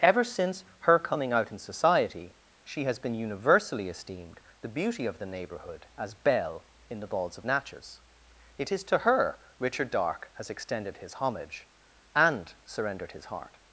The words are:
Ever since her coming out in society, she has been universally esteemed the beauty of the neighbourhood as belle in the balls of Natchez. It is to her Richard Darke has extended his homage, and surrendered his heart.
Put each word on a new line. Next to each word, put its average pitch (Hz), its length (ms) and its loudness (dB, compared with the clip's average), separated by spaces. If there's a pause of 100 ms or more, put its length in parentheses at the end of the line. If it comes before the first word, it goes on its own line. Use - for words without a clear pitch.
Ever 202 220 6
since 185 400 -2 (160)
her 165 180 6
coming 147 340 0
out 113 200 2
in 104 80 -10
society, 104 720 2 (300)
she - 220 -6
has 127 120 0
been 123 160 -4
universally 113 760 2
esteemed 87 540 -10 (200)
the 120 60 -10
beauty 156 380 -4
of 101 140 -4
the 98 80 -8
neighbourhood 87 580 -10 (100)
as 107 200 -8
belle 85 500 2 (240)
in 110 100 -8
the 104 80 -8
balls 90 300 -4
of 101 80 -16
Natchez. - 580 -4 (580)
It 208 120 -6
is 196 140 -2
to - 140 2
her 214 400 4 (200)
Richard 127 320 -2
Darke 90 440 -2
has - 160 -10
extended 107 480 -6
his - 160 -14
homage, 95 520 -4 (480)
and 147 400 4 (100)
surrendered 98 480 -6
his - 140 -16
heart. - 320 -10 (140)